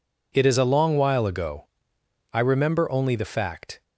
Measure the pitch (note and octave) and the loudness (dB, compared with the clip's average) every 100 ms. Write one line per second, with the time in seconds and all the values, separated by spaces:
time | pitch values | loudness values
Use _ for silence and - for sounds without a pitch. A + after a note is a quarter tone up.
0 | _ _ _ C#3 C3+ B2 B2+ C#3 D#3+ D3 | _ _ _ 2 2 2 2 2 2 2
1 | C#3 C3+ G#2 F#2 E2 D2 _ _ _ _ | 2 0 -2 -4 -6 -8 _ _ _ _
2 | _ _ _ A#2 B2 C3+ D3+ E3 E3 C3 | _ _ _ -2 0 2 0 0 -2 -2
3 | C3 A#2 G#2 - F#2+ E2 - - _ | -2 -2 -4 -4 -6 -8 -18 -20 _